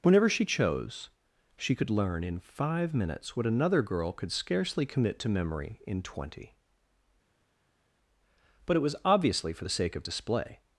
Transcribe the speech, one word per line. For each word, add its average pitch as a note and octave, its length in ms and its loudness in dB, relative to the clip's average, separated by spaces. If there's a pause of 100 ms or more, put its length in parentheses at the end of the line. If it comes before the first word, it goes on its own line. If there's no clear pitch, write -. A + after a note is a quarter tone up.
Whenever G3+ 260 8
she G#3+ 180 2
chose, C#2 680 -2 (440)
she - 200 0
could A2+ 160 -2
learn F#2 320 0
in F2 160 -4
five E3 540 -4
minutes F#2+ 440 -2
what A#2 100 -2
another C#3+ 360 2
girl F2+ 320 -2
could - 180 -8
scarcely F3+ 540 -2
commit A#2+ 340 0
to - 80 -4
memory E2+ 580 -2
in F#2 160 -4
twenty; - 540 -12 (2000)
but F3 120 2
it D#3 60 4
was D3 200 0
obviously D#3 500 2
for F2 120 -10
the E2 80 -6
sake F2 240 -2
of F2+ 100 -6
display. - 560 -6 (200)